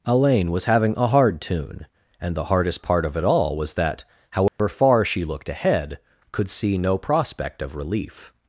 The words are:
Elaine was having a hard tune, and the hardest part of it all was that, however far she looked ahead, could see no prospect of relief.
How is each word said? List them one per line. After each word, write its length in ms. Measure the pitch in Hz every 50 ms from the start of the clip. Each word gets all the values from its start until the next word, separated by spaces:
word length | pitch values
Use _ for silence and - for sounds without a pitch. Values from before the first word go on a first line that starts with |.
| _
Elaine 440 | - 123 127 139 143 131 107 90 85
was 140 | 85 92 -
having 300 | - 113 117 110 110 107
a 100 | - 123
hard 320 | 113 127 139 131 113 85 78
tune, 460 | - - 95 80 69 - - - 76 _ _ _ _ _ _ _
and 160 | 87 87 82
the 100 | 78 78
hardest 360 | - 95 92 90 87 82 -
part 220 | - - 87 87 82
of 120 | 78 73
it 80 | 82 80
all 320 | 104 160 165 90 76 76
was 180 | 76 78 76 -
that, 300 | - 82 78 - - - _ _ _ _ _
however 360 | - 95 95 101 _ - 104
far 360 | 101 - - 135 135 127 113 104
she 200 | - - 92 85
looked 260 | 76 73 69 - -
ahead, 480 | 73 - - 190 143 85 76 73 73 - _ _ _ _ _ _
could 180 | - - 104 95
see 280 | - - - 104 98
no 200 | 92 90 92 95
prospect 640 | 95 - - 147 165 143 - - - 69 69 - -
of 140 | 76 69 76
relief. 560 | 73 71 80 101 113 78 - - - - - _ _ _